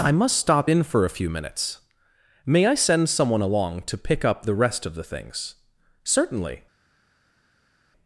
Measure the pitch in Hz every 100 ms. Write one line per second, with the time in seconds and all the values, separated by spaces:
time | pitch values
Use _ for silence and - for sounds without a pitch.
0 | 143 156 254 - - 147 143 165 151 120
1 | 90 - 87 82 76 - - - _ _
2 | _ _ _ _ - 165 208 277 - 165
3 | 165 - 131 110 98 104 90 85 - 107
4 | - 156 120 101 110 101 120 - 87 80
5 | - 71 53 - - - _ _ _ _
6 | - - 339 113 82 62 _ _ _ _
7 | _ _ _ _ _ _ _ _ _ _